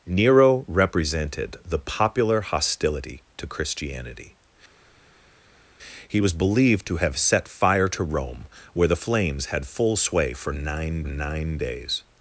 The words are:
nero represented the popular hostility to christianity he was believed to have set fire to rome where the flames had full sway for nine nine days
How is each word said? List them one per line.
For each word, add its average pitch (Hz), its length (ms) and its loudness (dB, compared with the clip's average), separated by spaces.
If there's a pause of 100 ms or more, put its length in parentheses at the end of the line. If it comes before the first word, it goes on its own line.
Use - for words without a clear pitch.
nero 131 600 6
represented 80 960 0
the 85 140 -2
popular 110 640 0
hostility 76 800 -4 (140)
to - 80 -10
christianity 65 920 -10 (1700)
he 107 100 2
was 98 140 4
believed 104 540 4
to 87 100 -2
have 80 200 0
set - 300 0
fire 95 420 2
to 95 140 -4
rome 65 440 -4 (260)
where 85 160 4
the 80 80 2
flames 85 520 -2
had 73 200 -6
full 113 300 0
sway 76 360 0
for 71 200 -6
nine 78 540 -4
nine 76 520 -4
days 64 480 -6 (160)